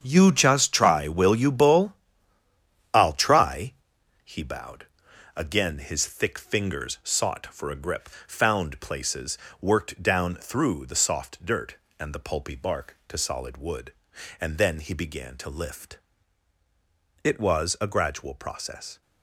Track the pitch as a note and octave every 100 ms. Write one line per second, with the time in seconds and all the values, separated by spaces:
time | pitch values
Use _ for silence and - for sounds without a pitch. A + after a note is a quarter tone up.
0 | B2+ E3 F#3+ C#3 C#3 C3+ - - G2 D#2
1 | D2 E2 F#2 A2+ C#3 C3 D3 E3 G#3 _
2 | _ _ _ _ _ _ _ _ _ A2+
3 | F2 D2 - D3 F2+ C2+ A#2+ _ _ _
4 | _ _ - - C2 B1 A#1+ - - _
5 | _ - - - D2+ G2+ F#2 D2 C#2+ D2+
6 | - - G#2 - - G#2+ G2 D2 A#1+ -
7 | - - G2+ - - - D2 C#2+ D#2+ D#2+
8 | - - - - A2+ G#2 D#2+ - - G2
9 | - C2 B1 - - - F#2 G#2+ - -
10 | F#2+ F#2 F2 F2 - B2+ D3+ D2+ B1+ -
11 | - D2+ - - F2 F#2+ - - _ _
12 | D2 C#2+ - D2+ D2 C2+ F#2 C#2+ - _
13 | _ D#2 - B1+ B1+ B1+ D#2 C2+ B1 _
14 | _ - - - D#2+ D#2 G2+ D#2+ D#2 D#2
15 | D#2 D2+ B1+ B1+ D2+ D2 E2 - - -
16 | _ _ _ _ _ _ _ _ _ _
17 | _ _ D3+ - G2+ D#2+ E2 - G#2 G2+
18 | D#2 C#2+ C#2 C#2 - - - - - -
19 | _ _